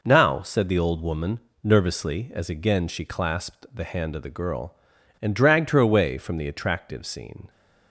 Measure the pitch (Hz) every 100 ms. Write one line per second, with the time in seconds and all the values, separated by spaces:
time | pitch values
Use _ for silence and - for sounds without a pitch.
0 | 113 151 101 67 - - 92 90 85 85
1 | 82 78 85 117 _ _ 107 107 87 -
2 | 78 80 127 - 90 78 107 98 82 -
3 | 82 - 85 85 - _ - 120 85 90
4 | 80 76 69 69 87 67 73 _ _ _
5 | _ _ 107 101 139 156 156 143 113 104
6 | 78 64 - 82 73 - 101 85 - 64
7 | - - 55 - - _ _ _ _